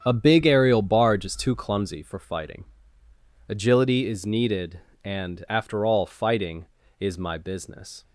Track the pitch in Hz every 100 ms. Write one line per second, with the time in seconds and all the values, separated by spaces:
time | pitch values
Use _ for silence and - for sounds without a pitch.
0 | 123 120 151 165 156 135 127 117 98 110
1 | 117 104 95 - - 120 - 101 98 76
2 | - 95 - 85 78 - 92 _ _ _
3 | _ _ _ _ - 107 110 123 127 127
4 | 113 104 101 110 120 98 85 87 - _
5 | 98 98 90 87 - 110 - 107 110 107
6 | 92 - 110 117 90 82 85 _ _ _
7 | 98 90 90 82 92 95 - - 101 -
8 | _